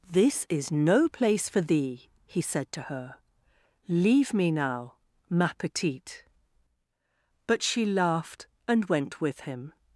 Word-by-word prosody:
"This 195 Hz, -, +3 dB
is 150 Hz, -5 st, -3 dB
no 170 Hz, -, +5 dB
place 215 Hz, -, +1 dB
for 200 Hz, -, +1 dB
thee," 140 Hz, -7 st, -1 dB, 0.2 s
he 175 Hz, -, -3 dB
said 150 Hz, -4 st, -4 dB
to -, -, -7 dB
her. 130 Hz, -4 st, -10 dB, 0.7 s
"Leave 220 Hz, +11 st, +4 dB
me 180 Hz, -6 st, +2 dB
now, 130 Hz, -5 st, -3 dB, 0.3 s
ma 175 Hz, -1 st, +2 dB
petite." 160 Hz, -5 st, -5 dB, 1.2 s
But 230 Hz, 0 st, +2 dB
she 235 Hz, -3 st, +2 dB
laughed 175 Hz, -5 st, -1 dB, 0.2 s
and 230 Hz, -2 st, +3 dB
went 155 Hz, -6 st, -2 dB
with 145 Hz, -4 st, -3 dB
him. 135 Hz, +1 st, -11 dB
170 Hz, 135 wpm, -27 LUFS, 145-205 Hz, 1.2 s, no